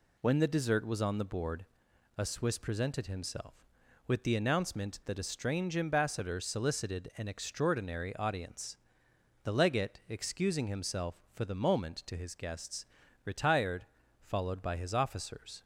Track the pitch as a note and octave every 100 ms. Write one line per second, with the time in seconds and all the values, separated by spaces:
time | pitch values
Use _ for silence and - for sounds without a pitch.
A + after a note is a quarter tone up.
0 | _ _ A#2 C#3+ D#3 D#3 B2 G#2+ A2 A2
1 | G#2 G#2 F#2+ F#2 E2 E2 - _ _ _
2 | _ - G2+ - A#2+ - - G#2+ C3 C3+
3 | G2 F#2+ F#2 - - - _ _ _ -
4 | - B2 A#2+ A2+ G#2+ E3 F#3 G#2+ G2+ -
5 | - G2 - - B2 D#3+ F#3 E3 D#3+ D3
6 | D3+ - F2+ F2 - A2 C3 D3 G2 F#2
7 | F2+ - G#2 G2 - - D#3 C#3+ F#2 E2+
8 | F2+ - G#2+ F#2+ E2+ - - - _ _
9 | _ _ _ _ - A2 F3+ A#2+ F#2+ -
10 | - A2+ - - F#3+ D#3+ A2 G2+ F#2 G2
11 | F2 - _ - G2+ F#2+ C#3 F3 E2 E2
12 | - F2 F2 - E2+ E2 - - - -
13 | - _ - - D3 D#3 F#2+ F2+ - _
14 | _ _ - G2+ F#2 F#2 F#2 F2 F2+ G2
15 | - F#2 - - - -